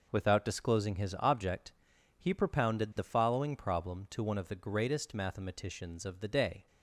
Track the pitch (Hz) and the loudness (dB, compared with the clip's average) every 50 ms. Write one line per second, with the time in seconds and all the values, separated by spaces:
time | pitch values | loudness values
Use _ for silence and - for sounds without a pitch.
0 | _ _ - 104 - 104 104 104 - 110 104 - - 127 117 110 101 107 98 92 | _ _ -2 2 6 6 6 6 4 0 -4 -2 2 2 4 4 4 0 -2 -2
1 | 104 92 95 - - 131 143 113 95 92 90 - _ - _ _ _ _ _ _ | -2 -4 -2 0 2 2 2 2 0 -2 -2 -2 _ -18 _ _ _ _ _ _
2 | _ _ _ _ - 180 190 - 208 180 - 147 123 113 110 107 110 107 107 - | _ _ _ _ -2 -2 0 2 0 0 2 2 2 2 2 0 -2 -2 -2 -6
3 | 98 - - 120 113 117 120 131 143 147 143 - - 101 90 85 82 90 90 92 | -6 2 2 4 4 4 2 2 0 -2 -4 -4 -2 0 0 0 0 -2 -8 -8
4 | 95 - - - 110 107 104 101 90 - 104 90 - 104 98 107 113 123 147 147 | -8 -8 -6 -4 -2 0 0 -2 -2 -4 -8 -8 -6 -2 0 0 2 2 0 -2
5 | - - - 104 95 95 - - 95 95 - - - 95 - - 92 85 85 85 | -4 -6 -4 -4 -4 -2 -4 -4 -8 -8 -8 -8 -8 -8 -8 -8 -10 -10 -10 -6
6 | - 95 90 92 107 101 113 139 120 90 - 98 _ _ _ _ | -8 -8 -6 -6 -6 0 2 2 2 2 -2 -8 _ _ _ _